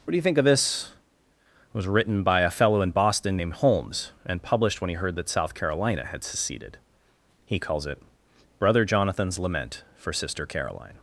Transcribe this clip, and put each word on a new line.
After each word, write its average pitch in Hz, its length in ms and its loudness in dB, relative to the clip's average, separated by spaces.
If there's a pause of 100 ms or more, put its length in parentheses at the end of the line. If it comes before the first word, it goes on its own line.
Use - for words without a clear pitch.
What - 80 -6
do 175 60 0
you 175 40 2
think 165 160 2
of 139 80 4
this? - 460 4 (800)
It - 40 -6
was 92 100 -4
written 101 360 2
by 92 180 6
a 87 100 4
fellow 107 300 4
in 92 100 2
Boston 98 460 2
named 87 200 -4
Holmes 92 560 0 (140)
and 90 160 -4
published 113 400 0
when 92 80 -4
he 85 60 -4
heard 90 220 -4
that 85 120 -6
South 80 240 -2
Carolina 82 520 -2
had - 180 -10
seceded. - 540 -10 (680)
He 101 140 -4
calls 76 260 -4
it: 71 160 -8 (560)
'Brother 110 280 4
Jonathan's 98 520 0
Lament 85 460 -6 (140)
for - 140 -8
Sister 76 340 -6
Caroline.'" 53 580 -8